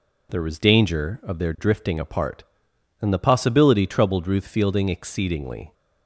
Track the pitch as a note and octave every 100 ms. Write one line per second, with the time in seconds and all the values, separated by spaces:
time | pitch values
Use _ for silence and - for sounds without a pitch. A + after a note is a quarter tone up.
0 | _ _ _ F#2 D#2+ D#2+ G#2+ A2 G2+ E2
1 | D2+ - - E2 E2+ D#2 G#2 A2 - D#2+
2 | D2 - C#2+ - _ _ _ _ _ _
3 | G#2+ F#2+ - B2+ B2+ A#2+ D3 G#2 F#2+ -
4 | G#2 F#2+ E2+ G2 - A2 G2+ G2+ G2 E2+
5 | - - F#2 D#2+ C2 A1+ - _ _ _